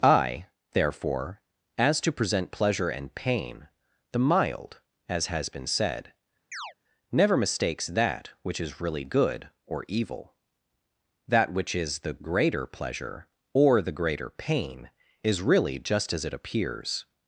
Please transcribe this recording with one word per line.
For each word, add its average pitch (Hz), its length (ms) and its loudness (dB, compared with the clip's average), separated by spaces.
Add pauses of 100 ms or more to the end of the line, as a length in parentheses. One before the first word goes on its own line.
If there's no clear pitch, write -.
I, 90 440 4 (260)
Therefore, 73 680 0 (360)
as 135 240 4
to 165 100 2
present 95 400 0
pleasure 101 380 2
and 67 240 -6
pain, - 540 -4 (460)
the 117 60 2
mild, 135 600 0 (280)
as 87 200 -2
has 78 220 -2
been 65 180 -8
said, 76 460 -2 (960)
never 185 260 4
mistakes 95 520 0
that 90 420 -2 (120)
which 90 180 -4
is 76 200 -6
really 78 240 -2
good 76 440 0 (180)
or 76 220 -6
evil; 92 460 -4 (920)
that 113 260 2
which 90 220 -4
is 80 240 -2
the 78 160 -4
greater 82 500 0
pleasure, 62 640 -10 (260)
or 131 300 6
the 85 100 -4
greater 76 380 -2
pain, 69 580 -6 (340)
is 95 200 2
really 98 360 2
just - 360 -2
as 80 100 -4
it 78 80 -4
appears. - 720 -4 (220)